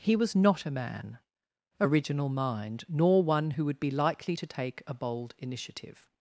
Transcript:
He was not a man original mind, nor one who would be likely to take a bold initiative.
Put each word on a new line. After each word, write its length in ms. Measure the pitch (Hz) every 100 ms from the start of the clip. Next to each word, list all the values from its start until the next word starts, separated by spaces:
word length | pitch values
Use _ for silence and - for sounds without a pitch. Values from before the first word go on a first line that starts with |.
He 120 | -
was 200 | 220 226
not 300 | 190 202 180
a 60 | 156
man 480 | 135 120 107 104 117 _ _ _ _ _ _
original 480 | 139 151 143 143 139
mind, 580 | 135 131 110 107 113 -
nor 320 | 151 170 190
one 300 | 165 151 156
who 160 | 151
would 160 | 147 139
be 100 | 147
likely 460 | 139 147 165 -
to 120 | 170 160
take 360 | - 127 - -
a 60 |
bold 420 | 127 123 120 120 -
initiative. 720 | 127 127 - - - - _ _